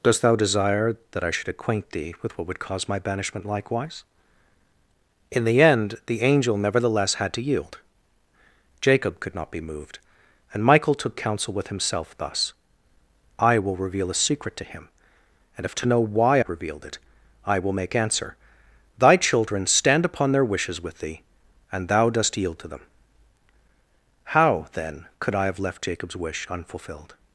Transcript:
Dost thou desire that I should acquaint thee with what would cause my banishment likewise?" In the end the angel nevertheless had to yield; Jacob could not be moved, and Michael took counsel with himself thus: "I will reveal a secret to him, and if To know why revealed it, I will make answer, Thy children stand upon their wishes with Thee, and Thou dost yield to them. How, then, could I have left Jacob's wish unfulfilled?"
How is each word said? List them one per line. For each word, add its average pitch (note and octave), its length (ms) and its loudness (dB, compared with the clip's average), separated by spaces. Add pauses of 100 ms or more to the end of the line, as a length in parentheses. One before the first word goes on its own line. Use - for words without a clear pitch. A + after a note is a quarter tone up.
Dost A#2+ 180 4
thou A#2 140 6
desire G#2 600 0 (140)
that F2+ 120 -6
I E2+ 80 -2
should - 180 -6
acquaint - 420 -4
thee E2 320 -8
with - 140 -8
what E2+ 100 -8
would F2+ 120 -8
cause - 300 -6
my G2+ 80 -2
banishment G2 480 -6
likewise?" A#2 580 -6 (1300)
In A#2+ 140 0
the A#2 160 4
end A2+ 340 4 (120)
the A2+ 140 -2
angel B2 360 4
nevertheless G#2 580 2
had G2 180 -4
to A#2 80 -8
yield; B2+ 360 -4 (1040)
Jacob C3+ 380 2
could - 160 -10
not D#2+ 160 -8
be E2 100 -8
moved, D#2 380 -12 (540)
and G#2+ 100 -2
Michael D3 320 6
took B2 200 -6
counsel G#2+ 380 -4
with F#2+ 140 -4
himself - 500 -6
thus: - 360 -4 (840)
"I A#2 220 4
will F#2+ 180 -2
reveal F#2+ 320 -4
a F2+ 60 -4
secret - 420 -2
to - 140 -12
him, - 180 -18 (680)
and - 120 -6
if - 100 -6
To B2 140 0
know A#2+ 100 6
why A#2 420 4
revealed D#2+ 460 -4
it, - 140 -14 (460)
I G2 160 0
will F#2+ 120 -2
make F#2+ 220 -4
answer, - 420 -2 (640)
Thy D3 180 8
children G#2+ 480 0
stand D3+ 400 2
upon C#3 280 0
their C#3 120 4
wishes F#2+ 360 -2
with E2+ 180 -10
Thee, D#2+ 240 -10 (480)
and F#2 160 -6
Thou A2 240 4
dost A2+ 260 -2
yield F2+ 220 -4
to E2 100 -16
them. D2 160 -14 (1500)
How, C#3 380 4
then, D#2+ 340 -8 (140)
could G2 160 -2
I G2 80 0
have G2 160 -4
left F#2 240 -6
Jacob's F2+ 320 -8
wish E2 340 -8
unfulfilled?" D#2+ 640 -12 (200)